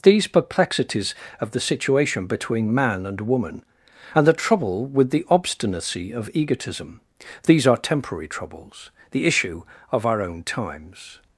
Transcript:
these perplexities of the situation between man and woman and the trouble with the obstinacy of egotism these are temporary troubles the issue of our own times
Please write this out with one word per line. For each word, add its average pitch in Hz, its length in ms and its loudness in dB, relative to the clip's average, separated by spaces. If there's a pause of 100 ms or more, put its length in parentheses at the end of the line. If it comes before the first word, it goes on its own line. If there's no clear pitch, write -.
these 202 240 8
perplexities - 840 0 (260)
of 110 120 -6
the 127 80 -4
situation 139 640 0
between 110 480 -2
man 113 320 0
and 98 160 -8
woman 107 420 -4 (520)
and 151 100 6
the 160 80 8
trouble 120 520 0
with 135 260 2
the 156 180 -2
obstinacy 95 840 0
of 113 220 -8
egotism - 680 -4 (440)
these 151 220 6
are 120 100 6
temporary 101 500 -6
troubles - 640 -14 (200)
the 135 140 -2
issue 90 380 0 (280)
of 110 140 -2
our 113 160 2
own 85 220 -6
times 80 760 -10 (180)